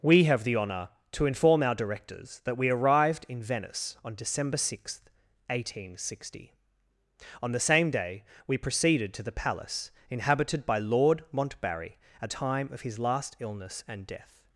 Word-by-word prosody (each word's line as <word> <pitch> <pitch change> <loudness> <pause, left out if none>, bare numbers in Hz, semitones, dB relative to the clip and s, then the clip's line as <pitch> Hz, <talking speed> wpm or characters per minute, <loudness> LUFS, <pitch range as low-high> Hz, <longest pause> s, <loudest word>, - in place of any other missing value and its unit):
'We 170 +4 +10
have 140 -8 +4
the 120 0 +1
honour 95 -5 -2 0.2
to 150 - +1
inform 160 +3 +6
our 125 -3 +2
Directors 110 +4 -7
that 125 -1 -3
we 130 0 +3
arrived 145 +5 +4
in 120 -2 -8
Venice 110 -5 -4
on 115 -1 -9
December 140 +7 -2
sixth, 110 -5 -3 0.4
eighteen 110 -6 -5
sixty. - - -9 0.9
On 120 - -2
the 120 - -1
same 155 +4 +6
day 95 -5 -3 0.2
we 135 - +1
proceeded 135 - +2
to - - -9
the - - -9
palace - - -4 0.2
inhabited 145 +3 +1
by 110 - +1
Lord 135 +10 +4
Montbarry 135 -12 -4 0.2
at - - -5
time 135 +1 -3
of - - -11
his 120 -5 -8
last 125 +3 -2
illness 105 -6 -9
and 100 -4 -11
death. - - -15
125 Hz, 160 wpm, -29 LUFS, 110-140 Hz, 0.9 s, We